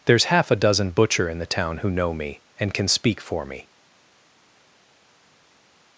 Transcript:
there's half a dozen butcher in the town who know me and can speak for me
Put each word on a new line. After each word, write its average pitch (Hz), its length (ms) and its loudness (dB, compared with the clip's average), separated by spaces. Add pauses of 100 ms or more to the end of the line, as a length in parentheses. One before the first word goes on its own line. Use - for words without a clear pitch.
there's 120 200 6
half 170 260 2
a 127 40 6
dozen 104 360 2
butcher 101 380 2
in 82 100 -6
the 85 60 -4
town 82 340 -4
who 101 120 -2
know 87 220 0
me 73 280 -8 (180)
and 101 140 -2
can 101 140 -2
speak - 320 0
for 80 260 -8
me 67 260 -16 (2250)